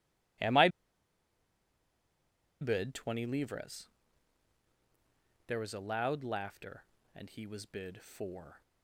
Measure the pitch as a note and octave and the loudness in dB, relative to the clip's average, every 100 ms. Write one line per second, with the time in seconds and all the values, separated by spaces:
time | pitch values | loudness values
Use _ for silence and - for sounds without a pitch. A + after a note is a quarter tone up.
0 | _ _ _ _ G#2+ C3 F3 - _ _ | _ _ _ _ 6 10 8 6 _ _
1 | _ _ _ _ _ _ _ _ _ _ | _ _ _ _ _ _ _ _ _ _
2 | _ _ _ _ _ _ B2+ G2+ A#2 - | _ _ _ _ _ _ 0 2 0 -4
3 | - A#2 A#2+ C#3 C#3 - - - - _ | -4 -2 0 -2 -2 -6 -8 -12 -14 _
4 | _ _ _ _ _ _ _ _ _ _ | _ _ _ _ _ _ _ _ _ _
5 | _ _ _ _ - A#2 G#2+ G2+ G2+ A2 | _ _ _ _ -4 -4 -2 -6 -2 0
6 | B2 D3+ B2+ G#2 G2+ - G2 - - _ | 0 0 -2 -4 -4 -10 -14 -14 -20 _
7 | _ G2+ G#2 - G#2+ G#2 G2+ G2+ F#2 G2 | _ -16 -14 -10 -10 -10 -10 -10 -10 -12
8 | - - G2 F2+ E2+ - _ _ | -18 -10 -8 -8 -14 -20 _ _